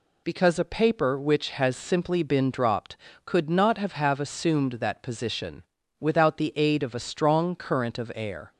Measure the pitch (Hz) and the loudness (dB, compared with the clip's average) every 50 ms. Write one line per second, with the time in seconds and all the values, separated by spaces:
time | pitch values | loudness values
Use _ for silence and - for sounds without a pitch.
0 | _ _ _ _ _ 175 165 - 185 180 160 - 170 - - - 226 226 220 - | _ _ _ _ _ -8 -2 2 2 4 4 2 -4 -4 0 2 2 2 2 2
1 | 147 127 135 139 139 147 147 147 - - - - 135 131 123 - - - 185 175 | 0 0 0 0 2 2 2 2 2 -6 -2 0 0 0 0 -2 -2 -2 -2 -2
2 | 175 - 180 175 160 135 147 135 135 131 123 - 127 113 104 92 _ - - _ | 0 0 -2 -2 0 2 2 2 2 2 0 2 2 2 2 0 _ -10 -20 _
3 | - - - - _ - - 180 156 147 170 185 196 220 226 - 208 190 - 143 | -18 -20 -20 -20 _ 0 0 0 2 2 2 4 4 2 2 0 -4 -6 -4 0
4 | 147 143 139 135 147 - - - - 170 160 147 139 131 123 113 117 107 98 _ | 0 0 2 0 -4 -6 -6 -2 0 2 2 2 0 0 -2 -2 -4 -4 -4 _
5 | - 135 117 - 123 107 - - 104 85 73 - _ _ _ _ _ _ _ _ | -8 -10 -6 -4 -4 -6 -4 -6 -8 -8 -10 -14 _ _ _ _ _ _ _ _
6 | 143 151 156 165 160 156 - - 156 147 - 156 151 151 151 147 143 120 117 120 | -2 0 4 4 4 4 2 0 -4 -4 0 0 2 2 2 0 -2 -4 -6 -8
7 | - - - - 156 147 156 160 170 180 180 - - - 160 131 120 120 - - | -8 -8 -4 0 2 4 4 4 2 -2 -4 -6 -4 -2 -2 -2 -2 -2 -4 -8
8 | 117 117 - 110 110 104 90 76 - - _ | -10 -8 -8 -8 -6 -6 -8 -10 -14 -16 _